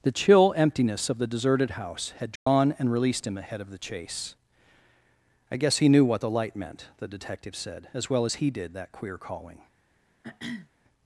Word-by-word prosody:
The 135 Hz, -, +1 dB
chill 195 Hz, +8 st, +7 dB
emptiness 135 Hz, -8 st, +1 dB
of 125 Hz, -, -5 dB
the 120 Hz, -, -2 dB
deserted 135 Hz, +2 st, 0 dB
house -, -, -8 dB
had 120 Hz, -2 st, -9 dB
drawn 135 Hz, +5 st, +2 dB
and 125 Hz, -4 st, 0 dB
released 120 Hz, 0 st, -1 dB
him 100 Hz, -2 st, -6 dB
ahead 105 Hz, +2 st, -11 dB
of 100 Hz, -, -14 dB
the 95 Hz, -, -15 dB
chase. -, -, -9 dB, 1.2 s
"I 125 Hz, -, -4 dB
guess 145 Hz, 0 st, +2 dB
he 150 Hz, -, +5 dB
knew 140 Hz, 0 st, +8 dB
what 115 Hz, -5 st, 0 dB
the 115 Hz, -, -4 dB
light 110 Hz, -2 st, -3 dB
meant," 95 Hz, -6 st, -12 dB
the -, -, -10 dB
detective -, -, -12 dB
said, -, -, -11 dB
"as 120 Hz, -3 st, -5 dB
well 125 Hz, -3 st, 0 dB
as 115 Hz, -, -2 dB
he 145 Hz, -2 st, -2 dB
did 90 Hz, -9 st, -10 dB
that 95 Hz, -2 st, -13 dB
queer -, -, -11 dB
calling. -, -, -14 dB
120 Hz, 190 wpm, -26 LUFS, 110-135 Hz, 1.2 s, knew